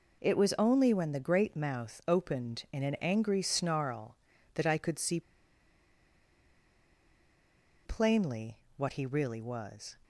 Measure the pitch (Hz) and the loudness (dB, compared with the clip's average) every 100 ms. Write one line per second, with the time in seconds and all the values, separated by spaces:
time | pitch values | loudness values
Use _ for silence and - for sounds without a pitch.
0 | _ _ 175 196 196 - 220 269 262 202 | _ _ 0 4 2 4 4 6 4 4
1 | 160 139 131 180 214 156 147 123 117 - | 0 -2 2 2 2 0 -4 -4 -8 -6
2 | - 180 - 135 120 117 - 143 139 147 | 2 2 2 -4 -4 -8 -8 -4 -2 -2
3 | 160 208 208 196 180 - 175 156 143 113 | 0 0 2 0 0 -2 0 0 -2 -6
4 | 110 - _ _ _ - 160 156 - 151 | -12 -18 _ _ _ -2 0 0 -2 -4
5 | - 170 _ _ _ _ _ _ _ _ | -2 -4 _ _ _ _ _ _ _ _
6 | _ _ _ _ _ _ _ _ _ _ | _ _ _ _ _ _ _ _ _ _
7 | _ _ _ _ _ _ _ _ - - | _ _ _ _ _ _ _ _ -12 2
8 | 220 220 170 113 110 - _ - 135 - | 4 4 2 -4 -8 -12 _ -6 -4 -2
9 | 131 143 135 113 117 120 104 107 - - | -2 0 0 -4 -6 -8 -8 -12 -16 -18